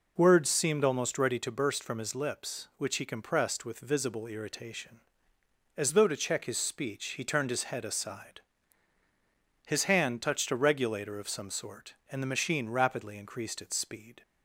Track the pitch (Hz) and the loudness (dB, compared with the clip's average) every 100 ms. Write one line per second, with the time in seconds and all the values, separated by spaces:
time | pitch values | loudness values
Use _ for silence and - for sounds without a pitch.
0 | _ - 175 180 139 - 165 147 135 127 | _ 6 10 10 8 2 2 4 4 4
1 | 123 - 131 120 - 113 139 - - 113 | -2 2 2 2 -4 0 0 -2 -6 -6
2 | 110 127 143 101 - - - _ 139 - | -6 -4 -4 -6 -10 -10 -14 _ -4 -4
3 | 143 120 - 160 113 - 120 113 117 147 | -4 -8 0 0 2 -2 -8 -12 -2 -2
4 | 127 107 117 107 107 - 120 107 - 117 | -2 -6 -8 -8 -8 -10 -10 -12 -14 -20
5 | _ _ _ _ _ _ _ - 135 170 | _ _ _ _ _ _ _ -2 4 6
6 | 214 147 - 160 - 113 - - 127 98 | 6 4 0 -2 -2 -4 -4 -4 -6 -6
7 | - - 127 151 135 120 - 131 107 - | -10 -8 -2 0 0 -4 -4 -6 -4 -6
8 | 107 98 - - _ _ _ _ _ _ | -6 -10 -16 -20 _ _ _ _ _ _
9 | _ _ _ _ _ _ - 147 - 190 | _ _ _ _ _ _ -2 0 4 4
10 | 139 120 151 143 - 127 143 147 117 104 | 4 0 -2 -2 -2 4 4 4 0 0
11 | 104 104 101 - 101 - 107 104 - - | -4 -8 -6 -8 -6 -8 -10 -14 -20 -20
12 | _ 135 131 131 - 156 110 123 127 117 | _ -4 -2 -2 0 0 0 4 4 2
13 | 104 104 104 - 110 - - - - 113 | -10 -14 -10 -8 -6 -8 -6 -6 -4 -10
14 | 107 - _ _ | -14 -20 _ _